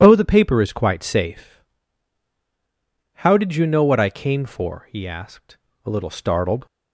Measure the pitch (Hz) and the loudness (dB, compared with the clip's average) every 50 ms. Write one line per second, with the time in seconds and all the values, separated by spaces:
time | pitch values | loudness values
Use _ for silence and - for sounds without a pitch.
0 | - 208 226 208 190 - - 208 214 - 135 113 104 - - - 113 101 95 90 | 8 8 6 6 4 2 2 2 2 2 2 0 0 -2 -2 -2 -2 -2 -2 -4
1 | - - - 107 87 85 82 - - _ _ _ _ _ _ _ _ _ _ _ | -8 -4 -2 -2 -2 -2 -8 -16 -20 _ _ _ _ _ _ _ _ _ _ _
2 | _ _ _ _ _ _ _ _ _ _ _ _ _ _ _ _ _ _ _ _ | _ _ _ _ _ _ _ _ _ _ _ _ _ _ _ _ _ _ _ _
3 | _ _ _ - - 175 196 208 208 185 156 156 165 160 151 151 151 143 135 113 | _ _ _ -2 2 2 2 2 2 -2 -2 -2 0 0 2 2 2 2 2 2
4 | 104 98 - - - 139 139 139 139 120 - - 90 85 82 80 - _ - 104 | 0 -2 -2 -6 -6 -4 -4 -4 -6 -10 -8 -8 -8 -8 -8 -12 -18 _ -12 -12
5 | 92 90 85 85 90 - - - _ _ - _ _ _ _ _ _ 110 107 104 | -10 -10 -10 -12 -14 -16 -20 -20 _ _ -20 _ _ _ _ _ _ -6 -6 -6
6 | - 82 - - _ - 85 87 90 90 90 131 - _ _ _ _ _ | -6 -8 -12 -8 _ -2 -2 0 0 -2 -4 -4 -6 _ _ _ _ _